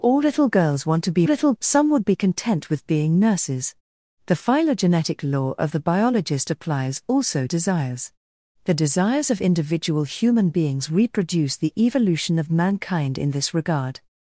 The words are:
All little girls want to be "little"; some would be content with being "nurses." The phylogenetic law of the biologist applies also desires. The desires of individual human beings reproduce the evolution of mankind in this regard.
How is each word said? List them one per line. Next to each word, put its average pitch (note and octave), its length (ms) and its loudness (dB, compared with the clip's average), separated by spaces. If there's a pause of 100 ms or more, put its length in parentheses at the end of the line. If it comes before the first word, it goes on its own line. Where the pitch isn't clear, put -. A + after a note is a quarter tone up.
All B3 160 4
little D4 320 2
girls D3+ 340 2
want D#3+ 200 0
to F#3+ 80 -2
be F3+ 160 2
"little"; C#4+ 380 2
some D4 320 2
would C4 120 2
be G3 120 2
content F#3+ 520 -2
with D3+ 200 -4
being D#3+ 320 2
"nurses." E3+ 560 0 (500)
The F3 100 2
phylogenetic G3 880 0
law C#3 340 -2
of D#3 180 -2
the D#3 100 -2
biologist F#3 680 0
applies C3+ 600 -4
also A#3+ 360 0
desires. D#3 680 -4 (500)
The E3 160 0
desires G3 500 0
of A3 120 0
individual D#3+ 600 0
human A3+ 440 2
beings D3 420 -2
reproduce E3+ 680 0
the D#3 200 -2
evolution G#3 600 2
of D#3+ 120 -2
mankind E3+ 680 0
in C#3+ 140 -2
this C#3 220 -4
regard. D3 460 -2 (240)